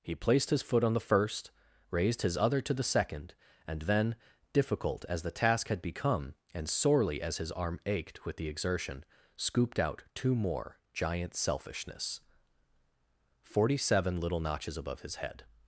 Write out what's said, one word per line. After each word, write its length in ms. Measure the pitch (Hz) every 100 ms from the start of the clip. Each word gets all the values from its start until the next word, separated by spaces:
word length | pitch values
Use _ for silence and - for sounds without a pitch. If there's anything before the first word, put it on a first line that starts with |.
He 140 | -
placed 340 | 82 - 135 -
his 120 | 147
foot 220 | - 120
on 100 | 113
the 60 | 113
first, 520 | - 101 107 - - _ _ _ _
raised 300 | 87 98 120
his 160 | 98 87
other 240 | 113 139
to 120 | -
the 100 | 131
second, 520 | 131 120 98 76 80 - _ _ -
and 160 | 80
then, 320 | 80 104 113 110 - _ _
difficult 520 | 139 135 104 85 - -
as 140 | 85
the 100 | 85
task 360 | - 113 117 -
had 140 | 98
become, 540 | 85 - 143 104 67 - _
and 140 | - -
sorely 540 | - 143 147 98 73
as 160 | 82 -
his 140 | 82
arm 280 | - 85 85
ached 400 | - 101 80 -
with 120 | - -
the 100 | 80
exertion, 580 | 76 90 90 - 67 - _ _
scooped 440 | - - 120 120 -
out 240 | 78 - -
two 200 | - 131
more 420 | 123 98 69 - - _
GIANT 420 | - 82 85 87
SELFISHNESS. 880 | - - 69 - - - - - - _ _ _ _ _ _ _ _ _ _ _ _
Forty 400 | _ 107 113 139
seven 400 | - 101 90 87
little 200 | 85 85
notches 360 | 78 76 - 78
above 240 | 71 65
his 160 | - -
head. 280 | 67 - - -